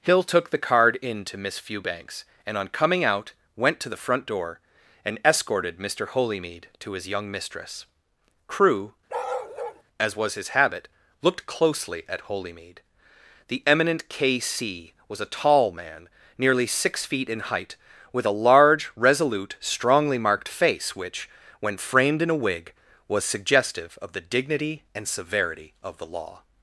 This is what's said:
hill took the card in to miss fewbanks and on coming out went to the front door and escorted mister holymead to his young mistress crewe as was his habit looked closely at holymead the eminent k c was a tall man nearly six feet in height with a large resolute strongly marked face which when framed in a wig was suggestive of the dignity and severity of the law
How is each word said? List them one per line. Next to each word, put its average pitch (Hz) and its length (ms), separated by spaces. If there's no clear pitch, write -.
hill 185 200
took 170 260
the 156 80
card 117 460
in 110 220
to 95 120
miss 98 220
fewbanks 90 640
and 107 140
on 98 120
coming 175 340
out 104 300
went 131 260
to - 80
the 101 120
front 139 240
door 87 340
and 107 180
escorted 92 560
mister 98 280
holymead 92 600
to 104 140
his 92 140
young 101 220
mistress - 560
crewe 110 480
as 107 180
was 107 200
his 101 180
habit 127 320
looked 175 240
closely 120 600
at 90 140
holymead 87 600
the 127 180
eminent 160 420
k 135 300
c 92 540
was 104 120
a 104 120
tall 139 400
man 82 360
nearly 127 300
six - 360
feet 131 240
in 113 120
height 95 340
with 123 140
a 104 140
large 143 540
resolute 120 640
strongly 139 600
marked 104 300
face - 460
which - 340
when 104 200
framed 143 440
in 165 80
a 160 60
wig 92 360
was 104 160
suggestive 101 760
of 104 120
the 98 80
dignity 147 720
and 107 140
severity 85 640
of 92 140
the 85 100
law 85 380